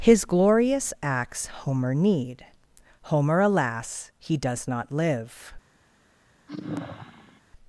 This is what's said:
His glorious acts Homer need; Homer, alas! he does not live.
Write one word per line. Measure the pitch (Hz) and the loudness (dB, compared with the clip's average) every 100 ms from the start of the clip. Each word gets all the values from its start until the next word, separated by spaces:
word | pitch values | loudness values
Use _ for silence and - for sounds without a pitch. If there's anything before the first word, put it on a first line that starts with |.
His | - 220 | 8 6
glorious | - 180 196 220 247 269 - - | 6 4 4 4 2 0 -4 -6
acts | 143 127 120 - | -4 -2 -4 -8
Homer | - - - 131 127 | -10 -8 -4 -2 0
need; | 135 196 175 120 123 - _ _ - _ _ | 2 2 2 -2 -12 -20 _ _ -20 _ _
Homer, | - 151 143 170 | -2 0 2 4
alas! | 202 190 127 113 113 - - _ | 4 2 0 -4 -10 -12 -14 _
he | - 156 | -4 -2
does | 131 120 | -2 -4
not | - 120 123 | -4 -6 -4
live. | 143 165 127 117 - - - _ _ _ _ _ _ _ _ - 294 151 - - - - - - _ _ - | -2 -2 -2 -6 -16 -18 -20 _ _ _ _ _ _ _ _ -16 -12 -8 -8 -10 -14 -18 -20 -20 _ _ -20